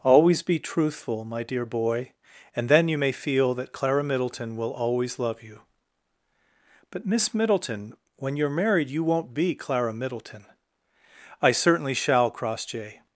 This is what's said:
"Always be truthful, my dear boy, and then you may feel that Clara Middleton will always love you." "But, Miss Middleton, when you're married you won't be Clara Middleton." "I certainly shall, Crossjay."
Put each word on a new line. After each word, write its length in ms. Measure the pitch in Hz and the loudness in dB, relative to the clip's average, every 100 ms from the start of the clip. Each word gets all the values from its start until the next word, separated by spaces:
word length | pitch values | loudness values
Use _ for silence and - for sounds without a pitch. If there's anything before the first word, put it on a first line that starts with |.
"Always 380 | 131 135 170 170 | 10 8 8 2
be 160 | - 160 | 0 -2
truthful, 680 | - - 156 147 - 110 | -2 -2 -2 -2 -6 -6
my 180 | 113 117 | -4 -8
dear 220 | 117 127 | -6 -6
boy, 460 | 117 117 113 117 131 _ _ - - | -4 -2 0 0 -4 _ _ -20 -10
and 140 | - 120 | -6 4
then 180 | 151 165 | 6 6
you 100 | 151 | 0
may 140 | 139 | -2
feel 420 | 131 - 135 127 | -2 -2 2 2
that 160 | 123 131 | 0 -8
Clara 320 | - 135 139 | -4 0 0
Middleton 520 | 147 131 123 - 113 | 0 -2 -2 -6 -10
will 160 | 113 113 | -6 -6
always 480 | 131 120 123 123 - | -2 -2 0 -4 -4
love 240 | 120 110 | -4 -6
you." 180 | 110 107 _ _ _ _ _ _ _ _ _ _ _ _ _ | -14 -20 _ _ _ _ _ _ _ _ _ _ _ _ _
"But, 160 | 185 | -8
Miss 280 | 196 226 - | -2 -2 0
Middleton, 600 | 214 220 196 - 107 104 - _ _ | -2 2 0 0 -8 -10 -18 _ _
when 200 | 135 143 | -6 -2
you're 120 | 147 | -2
married 400 | 147 214 190 135 | 0 0 0 0
you 140 | 147 | -2
won't 300 | 165 165 147 | 0 0 -2
be 200 | 123 180 | -2 -2
Clara 400 | 131 - 127 117 | -2 -2 -2 -2
Middleton." 520 | 110 127 120 - 104 - _ _ _ _ _ _ - - - | -4 -6 -8 -12 -20 -20 _ _ _ _ _ _ -20 -20 2
"I 100 | 135 | 2
certainly 420 | 120 175 165 139 | 4 4 2 0
shall, 380 | 131 - 127 120 | -4 2 2 2
Crossjay." 680 | - 117 113 - 120 107 - _ | -2 -6 -6 -8 -10 -12 -18 _